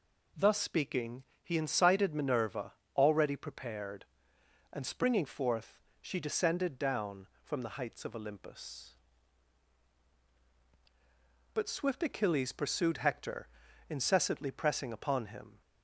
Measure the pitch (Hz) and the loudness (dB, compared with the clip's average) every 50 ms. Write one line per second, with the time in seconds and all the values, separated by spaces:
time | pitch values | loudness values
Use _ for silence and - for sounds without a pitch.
0 | _ _ _ _ _ _ _ 156 190 196 185 - - - - 165 143 - - 127 | _ _ _ _ _ _ _ 4 4 4 4 4 -4 0 0 0 0 2 -2 -2
1 | 117 117 120 127 - _ _ _ _ - 170 160 156 147 - - 180 180 190 185 | -2 -2 -8 -10 -14 _ _ _ _ -2 0 0 0 0 4 6 6 6 6 6
2 | 202 180 151 151 143 135 127 117 113 107 - 107 101 104 - _ _ _ _ - | 2 0 0 0 2 2 4 2 2 0 -2 -6 -6 -6 -12 _ _ _ _ 4
3 | 135 156 151 156 151 143 143 139 - 131 - - - 123 110 104 104 98 101 98 | 6 6 6 4 2 2 0 -6 -6 -12 -10 -8 -8 -6 -6 -4 -6 -6 -8 -10
4 | - _ _ _ _ _ _ _ _ _ _ _ _ _ - - 127 - - _ | -14 _ _ _ _ _ _ _ _ _ _ _ _ _ -10 -8 -8 -8 -2 _
5 | 240 254 247 208 151 - - - 139 123 117 113 - - - _ _ _ _ _ | 0 2 2 2 0 -2 -4 0 0 2 2 0 -4 -10 -20 _ _ _ _ _
6 | - - - 180 139 151 - - - 165 170 175 185 170 135 - 143 135 131 117 | -12 -6 -6 -4 -4 -4 -2 2 2 2 2 2 -2 -4 -2 -2 -2 0 0 0
7 | 107 101 98 98 95 - _ _ _ - 151 131 120 110 - - 127 117 - - | -2 -4 -6 -10 -14 -18 _ _ _ -6 -4 -4 -4 -6 -6 -6 -6 -8 -8 -10
8 | - 120 107 113 107 107 104 101 - - 104 - - - - - - - - _ | -10 -8 -8 -6 -8 -8 -10 -10 -14 -16 -14 -14 -14 -14 -14 -14 -16 -20 -20 _
9 | _ _ _ _ _ _ _ _ _ _ _ _ _ _ _ _ _ _ _ _ | _ _ _ _ _ _ _ _ _ _ _ _ _ _ _ _ _ _ _ _
10 | _ _ _ _ _ _ _ _ _ _ _ _ _ _ _ _ _ _ _ _ | _ _ _ _ _ _ _ _ _ _ _ _ _ _ _ _ _ _ _ _
11 | _ _ _ _ _ _ _ _ _ _ _ 226 208 - - - - 277 254 - | _ _ _ _ _ _ _ _ _ _ _ -4 -4 -2 -6 -2 -2 -2 0 0
12 | 349 269 - - 214 180 160 139 131 - - - 147 - - - 170 165 156 - | -4 -4 0 0 2 2 2 2 0 -2 -2 -4 -4 -4 0 0 0 0 0 2
13 | 127 151 - - - 117 - - - - - - - - - - - - 156 135 | 2 0 0 0 -8 -8 -8 -8 -10 -14 -20 -20 -20 -20 -20 -20 -10 -6 -6 -4
14 | - - 196 180 - - 165 - - 135 - - - 151 143 - 143 123 113 - | 2 4 4 4 4 2 -2 -2 -4 -8 -6 0 0 0 0 0 -6 -6 -8 -6
15 | - 143 139 131 113 98 101 - - - 107 104 _ _ _ _ | -2 0 0 0 -2 -4 -10 -14 -14 -14 -20 -20 _ _ _ _